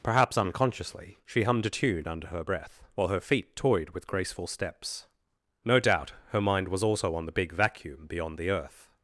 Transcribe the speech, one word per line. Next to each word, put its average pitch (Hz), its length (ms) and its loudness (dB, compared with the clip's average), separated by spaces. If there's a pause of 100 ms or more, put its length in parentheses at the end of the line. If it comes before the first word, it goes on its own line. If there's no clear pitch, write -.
Perhaps 120 340 4
unconsciously, 98 880 -2
she - 180 2
hummed 117 220 2
a 113 40 2
tune 87 380 0
under 82 200 -6
her 82 160 -6
breath, 82 420 -6 (120)
while 92 140 0
her 98 100 2
feet - 360 -2
toyed 95 340 2
with - 180 -12
graceful 95 400 -4
steps. - 600 -8 (580)
No 123 140 6
doubt, 95 340 2 (160)
her 104 120 0
mind 98 280 2
was 95 140 0
also 104 320 0
on 82 100 -4
the 80 60 -8
Big 87 200 -2
Vacuum 78 560 -2
beyond 80 300 -6
the 85 120 -4
Earth. 82 400 -4 (140)